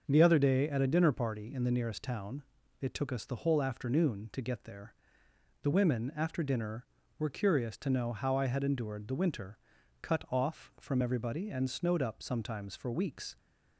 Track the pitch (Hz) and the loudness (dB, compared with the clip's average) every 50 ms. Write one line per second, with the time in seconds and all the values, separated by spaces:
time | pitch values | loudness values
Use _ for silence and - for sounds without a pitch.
0 | _ - 135 151 170 170 165 147 139 135 131 131 139 156 143 135 139 135 143 175 | _ 4 6 8 8 8 8 6 6 4 4 4 2 0 0 0 0 2 4 6
1 | 180 160 - - 123 113 107 107 104 117 - 131 123 123 123 123 120 117 104 - | 4 4 4 2 -2 -2 -2 -6 -8 -8 -4 -2 0 2 2 2 0 -2 -4 -6
2 | - 127 123 107 98 101 120 147 - _ _ _ _ _ _ _ - 127 - - | -6 -6 -6 -6 -6 -6 -8 -10 -12 _ _ _ _ _ _ _ -6 -6 -4 -4
3 | 151 127 127 113 - - 123 - - 170 160 151 135 131 120 - - 135 123 156 | -4 -4 -4 -8 -6 -6 -8 -2 0 2 2 2 2 -2 -4 -4 -2 0 2 4
4 | 175 139 107 98 107 113 - - 117 120 123 - _ - 101 101 101 - _ _ | 4 2 0 -2 -8 -8 -8 -6 -4 -4 -6 -6 _ -14 -12 -12 -14 -16 _ _
5 | _ _ _ _ _ _ _ _ _ _ _ _ - 143 147 190 208 170 127 110 | _ _ _ _ _ _ _ _ _ _ _ _ -2 0 2 4 4 4 2 2
6 | 117 135 - 151 156 156 - - 156 131 135 117 110 107 107 120 - _ _ _ | -2 -4 -4 -4 -4 -4 -2 -4 -2 0 0 -2 -2 -4 -6 -8 -12 _ _ _
7 | _ _ _ _ 151 147 - - - 202 175 135 117 113 - - - 139 131 127 | _ _ _ _ -4 -4 -2 0 2 2 4 2 0 -2 -8 -4 0 0 2 2
8 | 120 120 113 101 135 135 135 135 139 127 120 139 139 139 139 120 113 107 107 104 | 0 -2 -4 -2 -2 0 0 2 0 0 0 0 0 0 0 0 -2 -4 -6 -6
9 | 104 107 131 143 190 180 - - 95 92 107 _ _ _ _ _ _ _ _ _ | -4 -4 -2 0 0 0 0 -4 -10 -12 -12 _ _ _ _ _ _ _ _ _
10 | - - 165 156 - - - 127 127 156 - - - - _ - - - 139 123 | -2 -2 -2 -2 -2 -2 -2 0 0 -2 -4 -8 -20 -20 _ -20 -6 -2 0 0
11 | 123 120 127 120 110 120 120 160 202 214 160 131 131 127 - - - 175 180 165 | 0 0 -2 -2 -2 -4 -4 -6 -6 -6 -4 -2 -2 -2 -2 -2 0 0 2 2
12 | 135 113 - - - - 127 117 110 - 113 104 101 98 - - - 127 117 147 | 0 -2 -4 -8 -6 -4 -2 -2 -2 -4 -6 -6 -6 -8 -10 -8 -6 -4 -2 -2
13 | 202 170 - - - - - _ _ _ _ _ _ _ _ | -2 -4 -4 -8 -14 -14 -14 _ _ _ _ _ _ _ _